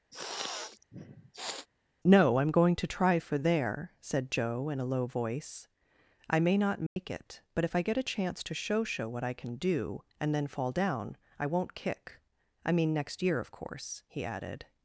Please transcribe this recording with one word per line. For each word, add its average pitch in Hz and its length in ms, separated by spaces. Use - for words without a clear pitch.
"No, 170 340
I'm 147 120
going 175 260
to - 100
try 180 340
for - 180
there," 151 600
said 131 300
Joe 120 380
in 135 120
a 127 100
low 127 160
voice. 120 640
"I 160 120
may 175 160
not 202 260
make - 300
it, - 320
but 165 100
if 170 120
I 180 80
get 220 160
a 262 40
chance 185 420
to 156 100
show 220 300
show 117 220
what 120 180
I 123 100
can 120 220
do, 143 460
and 151 160
then 147 120
fall 131 260
down, 135 460
I 147 60
won't 170 300
kick. - 440
I 170 80
mean 160 220
next - 260
year, 175 180
of - 120
course," - 560
he - 180
added. 95 400